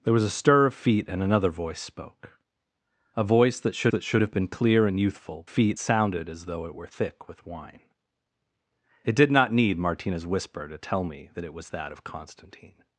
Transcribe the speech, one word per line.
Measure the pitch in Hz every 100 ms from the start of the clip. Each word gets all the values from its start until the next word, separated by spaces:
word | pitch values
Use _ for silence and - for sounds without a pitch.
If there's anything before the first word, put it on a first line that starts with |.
There | -
was | 113
a | 104
stir | - 147 143
of | 139
feet | - 127 104 -
and | 92
another | 95 107 95
voice | 82 82 80
spoke, | - - 76 _ - _ _ _ _ _ _ _ _ -
a |
voice | 101 113 123 -
that | 117 -
should | 117
that | 107
should | - 113
have | 107
been | 101 92
clear | - 117 110 107
and | 95
youthful, | 101 - - 80
feet | - - 107 104
sounded | - 113 107 87 80
as | 82
though | 87 85 82
it |
were | 78 82
thick | - 92 _ -
with | 82 -
wine. | 85 78 - _ _ _ _ _ _ _ _ _ _ _ _
It | -
did | 113 143
not | 139 123
need | 117 110 85
Martina's | 87 82 - 85 85
whisper | 92 - - 76
to | 76
tell | - 95
me | 87 73 80
that | -
it | 85
was | 80 80
that | 85 76
of | 73
Constantine. | - 85 78 - - - 92 _ _